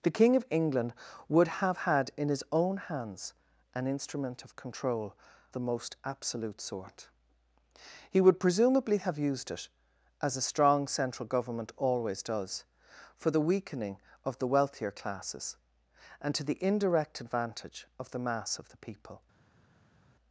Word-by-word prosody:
The 170 - +4
King 230 +3 +7
of 260 -2 +3
England 135 -7 +1 0.4
would 170 +3 +7
have 185 +2 0
had 145 -6 +2
in 145 0 -1
his 140 -2 0
own 175 +5 +3
hands 120 - -7 0.4
an 125 +1 -2
instrument 135 -1 -4
of - - -21
control 120 -5 -4 0.4
the 130 - -5
most 120 -1 -3
absolute 115 -6 -4
sort. 95 -1 -9 1.0
He 190 - +5
would 185 -1 +9
presumably 220 +4 +5
have 180 -5 -3
used 140 -3 -1
it, - - -7 0.5
as 140 -2 +1
a 130 - -3
strong 145 +1 +5
central 130 -3 -2
government 115 -2 -2
always 120 -6 0
does, 105 -5 -4 0.5
for 160 - +1
the 155 0 +3
weakening 150 - -1 0.3
of 135 -2 -3
the 130 - -1
wealthier 140 -5 +2
classes, 100 -2 -6 0.6
and 145 0 -2
to 150 - 0
the 150 +4 -3
indirect 180 -8 +2
advantage 120 -1 -5
of - - -10
the - - -6
mass 120 -3 -2
of - - -16
the - - -23
people. - - -16
140 Hz, 150 wpm, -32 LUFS, 120-165 Hz, 1.0 s, would